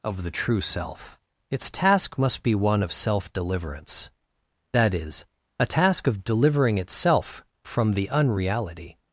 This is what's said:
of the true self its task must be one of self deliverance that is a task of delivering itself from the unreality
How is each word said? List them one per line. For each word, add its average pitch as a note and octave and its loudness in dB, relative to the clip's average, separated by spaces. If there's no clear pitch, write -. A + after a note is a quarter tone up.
of F#2 -6
the F2 -4
true A2 -2
self - -8
its - -4
task F#3+ 2
must C3 0
be A2+ 4
one G#2 2
of G2+ 0
self - 0
deliverance F2 -6
that A2+ 2
is D#2+ -6
a B2+ 2
task F3+ 2
of G#2 0
delivering B2 2
itself - 0
from A2 0
the G2 0
unreality G2 -2